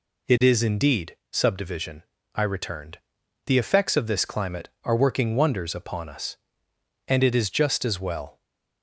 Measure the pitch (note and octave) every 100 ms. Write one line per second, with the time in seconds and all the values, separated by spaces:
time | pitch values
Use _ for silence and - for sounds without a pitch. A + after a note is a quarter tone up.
0 | _ _ - B2 B2+ A#2 A2+ G#2 C#3+ A2+
1 | E2 - _ - A#2+ G2 F2+ E2+ - D#2
2 | _ _ _ - G#2 F#2+ - D#2+ D2+ -
3 | _ _ _ _ - C3 - G3 G3 D3
4 | A2+ G2+ - G#2+ F#2+ F2 - _ - A#2
5 | C3+ - A#2 A2+ D#3 A2 E2+ F2+ - F2
6 | D#2+ D2 - - _ _ _ _ _ _
7 | - C3 B2+ A#2+ G#2+ - D3 - A#2+ F2+
8 | F#2 E2 D2 _ _ _ _ _